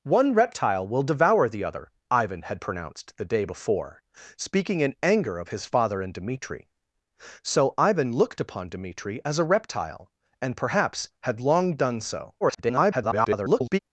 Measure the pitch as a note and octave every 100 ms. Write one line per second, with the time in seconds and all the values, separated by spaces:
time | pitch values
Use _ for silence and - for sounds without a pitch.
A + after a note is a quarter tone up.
0 | C#3 G3+ C#4 A3 A#3+ - A#2+ F#2+ G2 B2
1 | C#3 C#3+ E3+ G#3+ B2 G#2 F2 D2 C#2 _
2 | _ B2 G#2+ F2+ - G2+ - F2+ D#2+ -
3 | - _ F#2+ A2 F#2+ - - F#2+ C#2 -
4 | _ - - - - G3 F#3 F3+ C#3+ -
5 | E3 G#3+ B2+ F2 F2 G#2 - B2+ A2+ G2
6 | F#2 F2+ F#2+ C3 - D2 - _ _ _
7 | _ _ - - - D#3 C3+ - E3+ F#3
8 | B2+ A#2+ A#3+ - - G2+ F2+ F#2 F#2 E2+
9 | G2+ A2 C#3+ D3+ D#3+ G3+ - A2 D#2+ -
10 | - _ _ _ C3 A#2+ B2 F#3+ D#3+ -
11 | - _ - A#2 B2+ E3 F#3 D3 C3 A#2
12 | - D#2+ - _ E3+ - A#2 B2 F#3+ C#3+
13 | G#2 G#2 A2+ G#2 A#2 F#3+ B2 G3 _